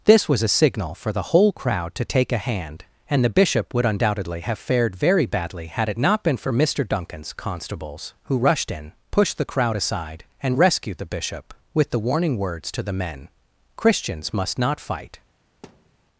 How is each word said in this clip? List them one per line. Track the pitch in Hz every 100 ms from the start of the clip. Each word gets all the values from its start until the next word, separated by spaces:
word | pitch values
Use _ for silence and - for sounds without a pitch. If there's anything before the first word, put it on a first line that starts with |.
This | - 220 -
was | 120
a | 92
signal | - 143 - 82
for | 80 110
the | 101 -
whole | 170 208
crowd | - 123 95 85
to | -
take | 120 135 127
a | 113
hand, | 135 104 78 78 - _ _
and | 143
the | 123
bishop | 104 196 120 -
would | 117
undoubtedly | 117 101 110 104 87 85
have | 120 110
fared | - 123 117
very | 92 156 190 113
badly | 95 85 87 82
had | - 110
it | 107
not | 147 214
been | 170 131
for | 143
Mister | 120 147 -
Duncan's | 120 98 85 80 78
constables, | - 104 87 - 85 76 73 - _
who | - 131
rushed | 131 156 -
in, | 80 76 _ _
pushed | - 104 -
the | 143
crowd | - 120
aside, | 107 - 92 80 80 - _
and | 131 127
rescued | 180 - - 90
the | 95
bishop, | 85 - 76 - - _
with | 156 147
the | 120
warning | 110 151 175 113
words | 95 82 -
to | -
the | 95
men:" | 95 87 69 71 _ _ _ _ -
Christians | 226 - - 80 -
must | 101 92 -
not | 127 147
fight. | - 82 62 - _ _ _ _ - _ _ _ _